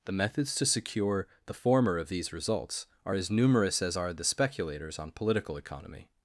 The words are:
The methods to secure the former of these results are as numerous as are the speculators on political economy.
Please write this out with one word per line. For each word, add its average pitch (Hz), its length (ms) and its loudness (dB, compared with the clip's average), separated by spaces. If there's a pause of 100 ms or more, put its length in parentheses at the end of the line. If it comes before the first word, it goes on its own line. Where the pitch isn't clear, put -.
The - 60 -6
methods 113 460 0
to - 100 0
secure 101 600 0 (180)
the - 80 -10
former 123 440 4
of 82 100 -4
these 90 240 -4
results 82 540 -4 (200)
are 98 100 -2
as 92 180 -2
numerous 113 500 6
as 90 160 0
are 90 160 -2
the 82 140 -6
speculators 82 720 -2
on 78 140 -8
political 107 440 -2
economy. - 540 -14 (160)